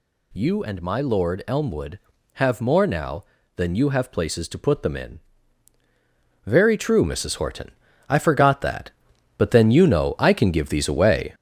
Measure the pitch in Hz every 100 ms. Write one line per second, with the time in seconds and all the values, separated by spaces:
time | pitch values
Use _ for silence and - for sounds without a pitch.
0 | _ _ _ - 135 208 107 95 87 113
1 | 143 104 85 95 - 135 147 76 71 90
2 | _ _ _ - 135 123 117 170 202 85
3 | 67 73 _ _ _ - 87 92 143 135
4 | 131 - 80 - 82 98 - 147 85 67
5 | 64 - _ _ _ _ _ _ _ _
6 | _ _ _ _ - 127 220 214 - 226
7 | 85 - - - 69 - - _ _ _
8 | - 147 - 143 139 135 67 - - _
9 | _ _ _ - 104 117 110 131 185 87
10 | 71 - 151 202 101 80 73 76 73 71
11 | 104 69 - -